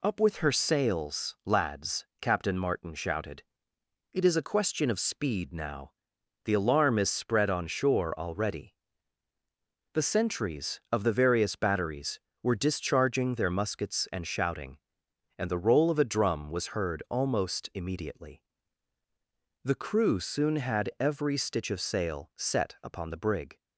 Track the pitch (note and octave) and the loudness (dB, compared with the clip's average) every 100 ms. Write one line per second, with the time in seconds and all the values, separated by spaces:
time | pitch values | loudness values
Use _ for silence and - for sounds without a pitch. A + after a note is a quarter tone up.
0 | G#3 G#3 G#3+ - D#3 - - D3+ B2+ F2 | -2 4 2 4 2 2 0 2 2 0
1 | D2 - - - - G#2 D#2+ C#2+ D2+ - | -2 -8 -10 -10 0 2 2 -6 -8 -8
2 | - _ - G#2+ - F#2 F#2 F2+ E2+ D#2 | -10 _ 0 0 2 0 0 -2 -6 -6
3 | F#2+ D#2 D2 C#2+ _ _ _ _ _ _ | -4 -4 -6 -14 _ _ _ _ _ _
4 | _ F3+ F3+ D#3+ - G#3 G3 - C#3+ G2+ | _ 2 2 2 0 0 0 0 0 0
5 | - - C#3+ G2+ D2+ D#2+ D2+ C#2+ C#2 _ | -4 -4 -2 -2 -4 -6 -6 -8 -14 _
6 | _ _ _ _ - G#2 G#2 D3 C#3+ A2 | _ _ _ _ 0 2 4 4 4 4
7 | G2 - - A2 G#2 F2+ E2 - C#3+ A#2 | 2 -2 0 2 4 0 -4 0 2 4
8 | E2+ - E2+ E2+ G#2+ D2+ - _ _ _ | 0 -4 -6 -2 -2 -4 -12 _ _ _
9 | _ _ _ _ _ _ _ _ _ D#3 | _ _ _ _ _ _ _ _ _ -2
10 | D3+ G#3 A3+ - G2 D2+ - - _ A#2 | 0 0 0 -2 -4 -4 -8 -10 _ 0
11 | A2 G#2+ B2+ A#2+ G#2 - G#2 G2 E2 D2 | 0 4 4 4 2 2 0 0 -2 -6
12 | C#2+ - _ _ B2 A#2 D3 - - C3+ | -10 -12 _ _ -2 2 0 -2 0 2
13 | C3 C3 B2+ A#2+ F#2+ F#2 G#2 - G#2 - | 2 0 -2 0 0 0 -2 -4 -6 -4
14 | - F#2 E2+ - F2 D#2 C2+ C#2 _ _ | -4 -6 -6 -2 -2 -2 -10 -16 _ _
15 | _ _ _ - F2+ F2+ G2 C3 E3 D3+ | _ _ _ -8 -2 0 6 6 6 2
16 | B2+ G#2+ G2+ D#2 D2 E2+ - A2 F#2 D#2 | 2 2 2 2 -4 -6 -4 -4 -2 -4
17 | - A#2+ C3+ A#2 F#2 - - G2 F2+ F2+ | -4 -2 0 0 0 -4 -8 -8 -6 -6
18 | D2+ - D#2+ C2+ _ _ _ _ _ _ | -8 -10 -16 -18 _ _ _ _ _ _
19 | _ _ _ _ _ _ B2+ C#3 - G#3+ | _ _ _ _ _ _ -2 -2 0 2
20 | A3 G2 - - D3+ D#3 B2+ G#2+ G#2 - | 4 2 -2 0 0 0 0 0 0 0
21 | C3+ C#3+ D3 C#3 - A#2+ - F#2+ - G2+ | -2 0 -2 -2 -2 -4 -2 -4 -2 0
22 | E2+ D2 C#2+ - - A#2+ - - - - | 0 -4 -10 -8 -2 -2 -2 -6 -12 -8
23 | E2 D#2+ G#2+ F#2+ C#2 - _ | -8 -2 -2 -2 -4 -16 _